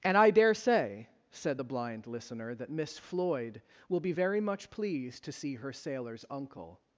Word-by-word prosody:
"And 185 +2 +5
I 215 0 +11
dare 220 +1 +9
say," 210 - +2 0.2
said 140 - -3
the 135 - -4
blind 120 -3 -5
listener, 120 0 -8
"that 125 +3 -10
Miss 155 0 -4
Floyd 140 -12 -2 0.3
will 180 -2 +1
be 185 -1 0
very 185 +4 +2
much 200 -1 -3
pleased 145 - -5
to 150 - -8
see 140 -1 -6
her 135 +3 -8
sailors 125 -5 -7
uncle." 135 -11 -11
140 Hz, 180 wpm, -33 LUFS, 120-185 Hz, 0.3 s, I